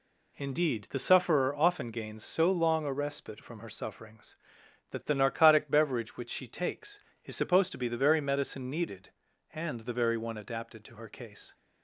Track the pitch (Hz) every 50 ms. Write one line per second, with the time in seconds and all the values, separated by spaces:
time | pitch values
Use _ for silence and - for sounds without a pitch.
0 | _ _ _ _ _ _ _ - 143 139 131 151 175 160 127 104 101 _ - 131
1 | - - 185 180 180 - 165 139 131 135 143 139 151 175 175 - 127 117 110 117
2 | 107 107 107 110 - - - - 160 180 190 175 165 165 160 160 151 143 135 139
3 | 143 147 - - _ - 107 - - - 120 104 113 110 - - 123 113 - -
4 | 113 107 110 110 - - - _ _ _ - - - - _ _ _ _ - 123
5 | - - 143 135 135 135 - - 165 156 151 151 151 - 139 147 156 143 131 117
6 | 113 - - - 120 - - - 135 120 - - 180 165 110 _ - - - -
7 | _ _ _ _ _ - 127 - 156 - 180 190 185 - - 131 123 117 120 117
8 | 135 147 160 160 143 139 139 139 139 - - 139 127 127 139 165 170 117 98 92
9 | - - _ _ _ _ _ _ _ _ - 156 165 165 131 113 110 123 113 120
10 | 120 117 117 113 113 113 113 107 101 - 117 113 117 - - 110 107 - 113 -
11 | 117 107 - - 123 107 101 - - - - _ _ _ _ _